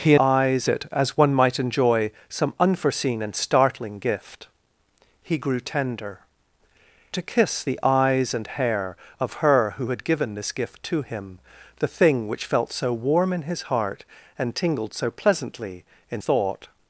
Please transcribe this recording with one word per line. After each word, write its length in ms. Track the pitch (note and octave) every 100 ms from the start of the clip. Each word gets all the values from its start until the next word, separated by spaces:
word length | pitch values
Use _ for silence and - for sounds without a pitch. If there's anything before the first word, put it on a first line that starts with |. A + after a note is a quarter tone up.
He 140 | D#3+ D3
eyes 500 | C3+ C3 C3+ C3 B2+
it 160 | A#2 -
as 240 | - C3+ -
one 160 | C#3+
might 260 | C3+ B2+ C3+
enjoy 520 | B2+ B2+ B2 A2+ G#2+ - _
some 240 | - D3 -
unforeseen 640 | F3+ F3+ D3 - C3+ A2+
and 120 | G#2+
startling 600 | - - C3+ C3 - A2 G2+
gift. 500 | B2 G2+ - - - _ _ _ _ _ _ _
He 160 | - D#3+
grew 200 | C#3 B2+
tender. 600 | B2 D3 C3 A2 G#2 F#2+ _ _ _ _ _ _ _ _ _
To 80 | -
kiss 420 | - - G#3 -
the 160 | - C3
eyes 500 | C3+ C3+ C3+ C3 B2+
and 140 | A#2+ G#2+
hair 480 | - B2 G#2+ F#2+ F2+ - _
of 240 | B2+ -
her 320 | D3+ C3+ G#2+ G2
who 120 | B2
had 120 | B2
given 320 | - D#3 B2
this 160 | G#2 -
gift 320 | - A2+ -
to 180 | - D#3+
him 360 | B2+ A2 G2 F#2 _ - - _
the 80 | C#3+
thing 400 | - E3+ C3 G#2+
which 200 | A#2 -
felt 260 | B2+ -
so 200 | - C3
warm 400 | A#2 B2+ D#3+ F#3
in 120 | F3+
his 180 | D3 F3
heart 420 | - B2 G2+ - - - - -
and 160 | F3+ -
tingled 360 | F3 C#3 G#2+
so 200 | - A#2+
pleasantly 720 | - G#3+ F3+ A#2 - G#2+ F#2 _ _ _
in 120 | A2+
thought. 500 | - C3 G2 - - _